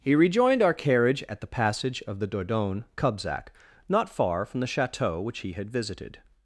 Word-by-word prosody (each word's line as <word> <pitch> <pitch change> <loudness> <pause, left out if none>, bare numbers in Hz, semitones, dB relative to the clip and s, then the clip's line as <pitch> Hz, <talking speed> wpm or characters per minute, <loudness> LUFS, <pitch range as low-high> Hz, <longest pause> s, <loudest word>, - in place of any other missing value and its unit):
He 140 +1 +4
rejoined 230 - +6
our 170 - +6
carriage 130 -3 +3
at 105 -1 -10
the - - -10
passage 120 +2 -1
of 100 -2 -7
the 105 - -2
Dordogne, 100 +1 -3
Cubzac, 120 -10 -2 0.4
not - - +2
far - - 0
from 130 - -7
the 125 - -1
chateau 85 -7 -1
which 120 +4 -6
he 95 -3 -8
had 100 +1 -8
visited. 110 -6 -6
120 Hz, 185 wpm, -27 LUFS, 105-135 Hz, 0.4 s, rejoined